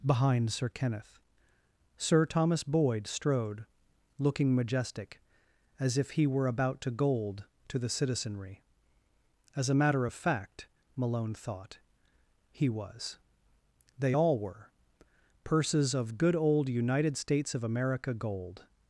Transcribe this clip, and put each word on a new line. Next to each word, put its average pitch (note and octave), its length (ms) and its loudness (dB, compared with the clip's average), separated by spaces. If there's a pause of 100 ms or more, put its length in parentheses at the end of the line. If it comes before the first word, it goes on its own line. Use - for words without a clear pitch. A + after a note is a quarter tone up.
Behind B2 480 2
Sir - 160 -4
Kenneth, - 520 -6 (760)
Sir D#3+ 300 4
Thomas E3 380 2
Boyd C3+ 420 2
strode, A2 600 -2 (520)
looking C#3 380 2
majestic, A#2+ 680 -4 (580)
as B2+ 160 0
if C3+ 160 0
he D#3 140 2
were C3+ 220 0
about C3 340 -2
to C3+ 100 -4
gold A2+ 540 -2 (240)
to C#3 100 -4
the A#2+ 120 -2
citizenry. G#2 760 -4 (920)
As C3 100 0
a C#3 60 2
matter C#3+ 320 4
of A#2 80 -4
fact, - 560 -4 (260)
Malone A#2 400 -2
thought, G2 440 -12 (760)
he C#3 160 0
was. G#2+ 500 -8 (800)
They C3 160 2
all D3+ 260 4
were. G#2 320 -10 (760)
Purses D3 500 2
of A2+ 240 -4
good E3+ 180 4
old D3+ 320 4
United C3 480 2
States - 380 -2
of A#2+ 100 -4
America B2+ 480 -2
gold. F#2+ 540 -6 (240)